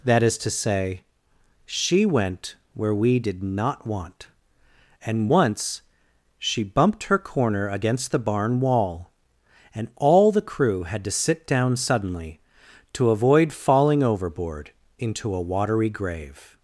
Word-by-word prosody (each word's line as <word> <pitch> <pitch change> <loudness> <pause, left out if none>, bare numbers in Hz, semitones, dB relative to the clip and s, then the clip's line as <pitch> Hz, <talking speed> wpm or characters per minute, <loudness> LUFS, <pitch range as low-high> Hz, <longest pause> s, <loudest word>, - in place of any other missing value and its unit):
That 120 -2 +4
is 115 -1 +3
to 110 - -4
say, 95 -4 -2 0.6
she 185 +5 +2
went 100 - -2 0.2
where 105 -1 -2
we 120 +4 +3
did 100 -5 -6
not 105 +10 -4
want, 95 -5 -9 0.8
and 110 -1 -2
once 105 -1 +2 0.6
she 115 -1 -2
bumped 185 - +2
her 195 - +3
corner 110 - -2
against 110 +6 -2
the - - +1
barn 110 +2 -1
wall, 100 -10 0 0.6
and 110 +1 -7
all 185 +9 +6
the 210 0 +2
crew 110 - -1
had 100 +4 -8
to 105 - -5
sit 160 +9 0
down 125 -3 +1
suddenly 90 -10 -3 0.5
to 120 -3 +2
avoid 140 +8 +4
falling 145 +2 +3
overboard 90 - -3 0.3
into 110 -2 -5
a 90 - -3
watery 105 +5 -1
grave. 85 -9 -10
110 Hz, 135 wpm, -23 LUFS, 95-130 Hz, 0.8 s, all